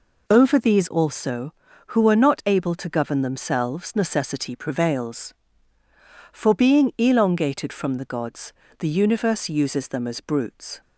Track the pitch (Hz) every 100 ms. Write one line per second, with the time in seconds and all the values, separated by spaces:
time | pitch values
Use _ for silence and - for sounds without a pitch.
0 | _ _ _ 220 262 277 226 202 175 165
1 | 156 - 143 120 135 _ _ - - 226
2 | 220 214 277 - - 196 175 170 170 160
3 | 143 143 131 131 - 131 123 156 - 214
4 | 180 151 135 135 - 123 - 139 170 135
5 | 117 117 - _ _ _ _ _ _ _
6 | _ - - - 220 202 247 294 262 -
7 | 240 247 196 175 147 139 131 - 139 127
8 | 131 123 117 - - _ _ _ 160 165
9 | 208 226 226 220 - 151 143 143 - 127
10 | 120 120 - 147 117 _ - - _